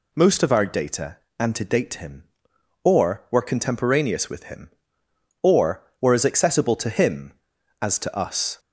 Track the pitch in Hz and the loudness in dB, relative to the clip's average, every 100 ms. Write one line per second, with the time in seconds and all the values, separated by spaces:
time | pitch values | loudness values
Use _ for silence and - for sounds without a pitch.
0 | _ - 185 - 156 117 101 98 73 - | _ 2 2 4 2 2 2 -2 -6 -8
1 | 78 - _ - 117 110 104 123 - - | -10 -12 _ -4 -4 -4 -2 -2 -2 -12
2 | 78 69 - _ _ _ _ _ 180 175 | -14 -16 -20 _ _ _ _ _ 2 2
3 | 87 98 _ 120 - 123 - 120 123 139 | 2 -2 _ -2 0 -4 -2 -2 0 0
4 | 139 82 - - - - - _ _ _ | 0 -4 -6 -10 -14 -18 -18 _ _ _
5 | _ _ _ _ 180 156 82 92 _ _ | _ _ _ _ 4 4 2 -2 _ _
6 | 127 123 135 - 175 156 120 113 - - | 2 4 2 2 2 2 0 -2 -2 0
7 | 151 71 71 _ _ _ _ _ 107 - | 0 0 -12 _ _ _ _ _ -6 -4
8 | - 101 87 - - - _ | -6 -6 -6 -6 -8 -10 _